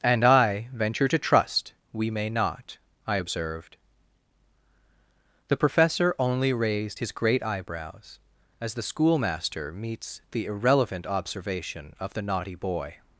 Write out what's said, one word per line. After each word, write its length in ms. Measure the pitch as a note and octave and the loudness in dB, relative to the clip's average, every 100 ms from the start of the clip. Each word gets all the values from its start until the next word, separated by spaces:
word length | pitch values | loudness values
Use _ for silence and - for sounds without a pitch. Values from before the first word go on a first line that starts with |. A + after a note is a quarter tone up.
"And 200 | B2 A#2+ | 2 4
I 440 | A#2+ C3 A2+ G2+ A#2+ | 6 6 6 0 -6
venture 340 | B2 A2 A2+ C3+ | -2 -2 2 2
to 120 | E3 | 2
trust 540 | - C3 - - - _ _ | 6 4 4 -4 -6 _ _
we 160 | A2 A2 | -2 -2
may 200 | A2 G#2+ | -2 -2
not," 480 | A2+ F#2+ - - - _ _ | 0 0 -2 -16 -20 _ _
I 120 | - | -2
observed. 640 | G2+ F2+ F2 E2 E2 - - _ _ _ _ _ _ _ _ _ _ _ _ _ _ _ _ _ | -2 0 -4 -4 -6 -10 -20 _ _ _ _ _ _ _ _ _ _ _ _ _ _ _ _ _
The 100 | C#3+ | 0
Professor 560 | D3 - E3 - F3+ - | 2 4 4 4 0 2
only 340 | B2+ B2+ C3+ | 0 2 0
raised 460 | B2 A2 G#2 G#2+ - | 2 0 0 -4 -6
his 140 | A#2 | -8
great 320 | - A2+ B2+ | 0 2 2
eyebrows, 760 | A2 G2 F2+ E2+ D#2+ G#2 - - _ _ _ _ | 0 -6 -6 -8 -8 -12 -20 -20 _ _ _ _
as 140 | A#2 | -6
the 80 | A#2+ | -6
schoolmaster 920 | - - D#3+ D#3+ G#2 D#2+ - - D2+ | -6 2 2 4 0 -2 -4 -6 -6
meets 500 | F2+ A2+ A2+ - - _ | -6 -8 -8 -12 -16 _
the 140 | A#2 | -4
irrelevant 600 | G2+ G2+ A#2+ C#3 A#2 F#2 | -4 0 4 4 2 -2
observation 880 | E2+ G2 F#2+ G2+ F#2+ F#2 - - D2 - | -2 -4 -4 -6 -4 -4 -6 -12 -14 -10
of 140 | F#2+ | -6
the 80 | - | -6
naughty 340 | G2+ F#2+ F2+ | -2 -2 -2
boy. 400 | F2 F#2+ E2+ D2 - _ | -6 -2 -2 -4 -12 _